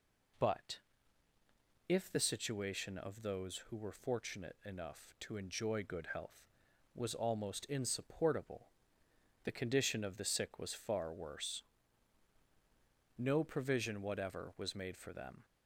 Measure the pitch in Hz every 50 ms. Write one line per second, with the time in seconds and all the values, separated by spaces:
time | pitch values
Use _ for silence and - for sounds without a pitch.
0 | _ _ _ _ _ _ _ - 120 107 - - _ - - - _ _ _ _
1 | _ _ _ _ _ _ _ _ _ _ _ _ _ _ _ _ _ - 175 190
2 | - - - 147 - - 123 110 - - 113 101 98 98 95 - - 104 95 92
3 | - 101 101 113 110 104 98 92 92 92 87 - - - 117 107 107 98 - -
4 | - 131 123 113 - - - 104 87 - - _ - 104 95 90 82 76 73 -
5 | - - - _ - - 113 104 95 92 - - 113 110 110 107 98 - 90 85
6 | 80 - - 85 80 - - - - _ _ _ _ _ _ _ _ _ _ -
7 | 120 113 117 - 113 117 113 107 104 98 95 - - - 143 139 127 110 - -
8 | - _ - - 165 160 135 104 - - - - - - _ _ _ _ _ _
9 | _ _ _ _ _ _ _ _ _ - - - 131 117 127 139 127 - - 110
10 | 104 98 92 - 98 - - - 104 - - - - - - - - - 107 95
11 | 82 80 82 92 85 73 73 - - - - - - _ _ _ _ _ _ _
12 | _ _ _ _ _ _ _ - _ _ _ - _ _ _ _ _ _ _ _
13 | _ _ _ - 123 135 139 156 156 - - 151 127 135 135 123 110 113 104 101
14 | 98 101 101 98 95 95 - 90 87 - - - 98 92 - 101 92 92 90 -
15 | - - 90 - 67 65 - - - _ _ _ _